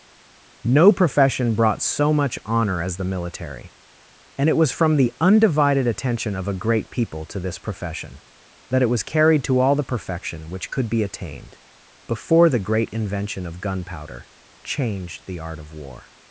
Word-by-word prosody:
No 155 - +7
profession 135 - +2
brought 110 -1 +2
so 150 +1 +2
much 145 -4 0
honor 105 -6 0
as 90 0 -4
the 95 - -6
military; 85 -7 -7 0.6
and 140 +3 +2
it - - +3
was 160 -5 +3
from 155 0 +2
the 125 -4 +3
undivided 155 - +4
attention 115 -3 -2
of 95 +1 -6
a 100 - -1
great 110 +4 -1
people 80 -11 -4
to 100 - -8
this 90 -1 -6
profession, - - -8 0.5
that 130 0 +2
it 125 - +4
was 120 -2 0
carried 155 -2 +3
to 130 -1 +2
all 135 +2 +4
the 145 - -1
perfection 90 -9 -7
which 95 +1 -8
could 130 -4 -2
be 115 0 0
attained 100 - -8 0.5
before 165 +9 +4
the 125 -7 +1
great 110 +3 -1
invention 100 -4 -5
of 85 +2 -11
gunpowder 90 -10 -8 0.4
changed 100 - -5
the 90 -3 -8
art 80 -1 -9
of 75 +1 -16
war. 70 -5 -15
115 Hz, 170 wpm, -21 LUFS, 90-135 Hz, 0.6 s, No